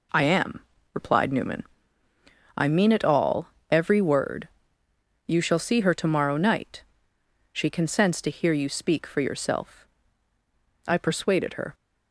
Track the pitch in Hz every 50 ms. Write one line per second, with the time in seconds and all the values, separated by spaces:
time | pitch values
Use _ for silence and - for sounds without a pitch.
0 | _ _ - 160 143 143 180 180 - - - - - _ _ _ _ _ _ -
1 | - - - 117 - 135 139 123 - - - - - _ _ _ _ _ _ _
2 | _ _ _ _ _ - _ _ _ _ _ - 139 143 156 175 202 220 220 -
3 | - - 147 135 95 69 - - - _ _ _ _ _ 156 160 165 - 208 208
4 | 196 160 143 139 - - 64 - - - _ _ _ _ _ _ _ _ _ _
5 | _ _ _ _ _ - 160 170 165 - 170 165 - - 233 240 196 190 165 -
6 | - 160 156 147 143 143 143 151 180 226 196 - - _ - - _ _ _ _
7 | _ _ _ _ _ _ _ _ _ _ _ - - 151 - - 165 156 - -
8 | 214 180 165 - - 151 - - - 170 160 147 139 139 - - - - 165 139
9 | - - - 151 135 - - - - - - - - - - - _ _ _ _
10 | _ _ _ _ _ _ _ _ _ _ _ _ _ _ _ _ _ - 170 175
11 | - 165 170 - - - 196 170 - - - - - - - _ _ _ _ _
12 | _ _